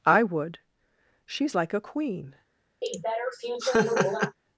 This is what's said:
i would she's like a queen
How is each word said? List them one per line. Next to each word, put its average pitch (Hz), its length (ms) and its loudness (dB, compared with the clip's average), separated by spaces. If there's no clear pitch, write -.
i 185 180 8
would 165 340 -2
she's - 280 -2
like 170 200 0
a 208 80 0
queen 196 580 -6